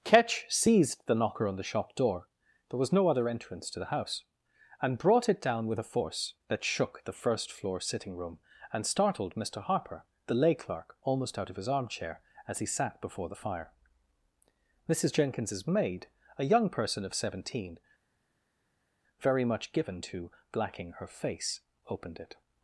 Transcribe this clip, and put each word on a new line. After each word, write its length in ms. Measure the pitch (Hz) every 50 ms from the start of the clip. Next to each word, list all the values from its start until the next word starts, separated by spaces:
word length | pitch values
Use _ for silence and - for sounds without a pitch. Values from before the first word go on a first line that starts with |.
| _
Ketch 420 | - 214 233 226 - - - - -
seized 560 | - - - 220 226 208 151 120 - _ _
the 100 | - 120
knocker 320 | 113 113 107 - - 113
on 80 | 101 95
the 80 | 95 92
shop 320 | - - 107 - - _
door 320 | - 131 113 92 90 - _ _ _ _ _ _ _ _ _
there 100 | - 123
was 140 | 135 127 175
no 140 | 196 190
other 220 | 170 139 127 117 117
entrance 400 | 120 113 - - 92 85 - -
to 100 | - -
the 140 | 92 - 147
house 300 | 147 - - - - - _ _ _ _ _ _ _ - _ - _
and 160 | - 131 127
brought 320 | 113 - 180 226 240 - -
it 120 | 190 -
down 260 | - 135 120 113 113
with 100 | 110 110
a 120 | 117 117 -
force 460 | - 123 90 78 - - - - - _ _
that 160 | _ 110 - -
shook 400 | - - - 127 - - - _
the 80 | - 95
first 380 | - - 123 113 104 - -
floor 280 | - - - 98 92 90
sitting 360 | - - - 107 - 101 92
room, 240 | 87 87 85 82 - _ _ - - - - -
and 100 | - -
startled 540 | - - - 196 208 185 - 101 90 -
Mister 240 | 110 104 - - 110
Harper, 440 | 95 - 190 190 - - 92 82 - _ _ _ _
the 80 | - 170
lay 220 | - 143 170 160
clerk, 400 | - - - 87 82 - - - _ _
almost 340 | 135 135 135 127 - -
out 140 | 110 95 -
of 40 | -
his 140 | 101 95 120
armchair, 520 | 139 139 95 110 - - 87 82 82 - _ _ _ - -
as 100 | - 101
he 80 | - 107
sat 340 | - - - 139 113 - -
before 300 | - 87 - - 90 80
the 60 |
fire. 400 | 98 - - 107 92 85 80 - _ _ _ _ _ _ _ _ _ _ _ _ _ _ _ _ _ _ _ _ _ _ _
Missus 240 | - 160 - - 143
Jenkins's 560 | - - 147 135 - - 117 - 107 95 -
maid, 400 | 151 180 214 175 98 90 90 - _ _ _ _ _ -
a 80 | - 139
young 240 | 139 208 240 226 175
person 360 | - - 107 - - 110 98
of 80 | 92
seventeen, 680 | - - - 104 - 95 - - - 127 95 87 82 - _ _ _ _ _ _ _ _ _ _ _ _ _ _ _ _ _ _ _ _ _ _ _ _ _ _ _ _
very 240 | - 139 131 131 123
much 260 | 120 113 107 - -
given 320 | - 160 156 - 95 90
to 300 | - - - 90 85 85 - _ _ _
blacking 420 | - 117 107 98 - - 92 85 82
her 140 | - -
face, 540 | - - - - 135 92 - - - - - _ _ _ _ _
opened 320 | - 98 - - 92 80 -
it. 160 | 82 _ - _ _ _ _ _